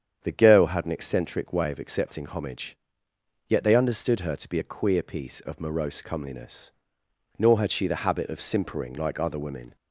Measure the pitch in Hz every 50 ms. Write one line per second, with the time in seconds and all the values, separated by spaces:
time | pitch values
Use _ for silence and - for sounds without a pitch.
0 | _ _ _ _ _ 92 76 - 113 110 107 101 87 80 87 90 78 85 82 -
1 | - - - 95 87 - - 92 - - - 87 82 76 71 - - - - -
2 | 80 - - 78 73 71 - 85 73 67 62 - - - - _ _ _ _ _
3 | _ _ _ _ _ _ _ _ _ _ 110 90 - 107 110 120 127 123 113 -
4 | - - 120 - 90 82 76 - - - - 80 78 _ - - - 104 95 87
5 | - - - 80 67 62 - - - - 73 - 78 78 78 80 76 73 - -
6 | - - 87 78 71 69 65 62 58 - - - - - _ _ _ _ _ _
7 | _ _ _ _ _ _ _ - 107 117 117 104 107 92 - - 98 85 82 -
8 | - 98 82 87 80 - 78 - - - - 104 90 - - 76 65 64 64 71
9 | 78 78 - - 80 85 78 76 73 71 69 62 60 58 - _ _ _